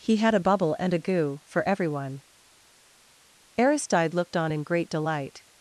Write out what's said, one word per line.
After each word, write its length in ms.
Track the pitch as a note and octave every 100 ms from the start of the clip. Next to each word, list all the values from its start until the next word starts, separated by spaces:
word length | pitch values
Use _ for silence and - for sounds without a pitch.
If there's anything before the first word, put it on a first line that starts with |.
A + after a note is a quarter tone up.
He 140 | -
had 180 | A3 A3+
a 60 | G#3+
bubble 400 | F3 G3 E3 D3+
and 140 | F3+
a 60 | F3
"goo" 420 | F3+ F#3 D3 C#3+
for 240 | - F3 -
everyone. 560 | G3 E3+ D3 C3+ C3+ _ _ _ _ _ _ _ _ _ _ _ _ _ -
Aristide 560 | B3+ D4 - F#3 E3
looked 220 | F3 F3
on 160 | F3+ D#3+
in 140 | D3+
great 260 | C#3+ F3 E3
delight. 540 | D#3+ D#3 D3+ C3+ - _ _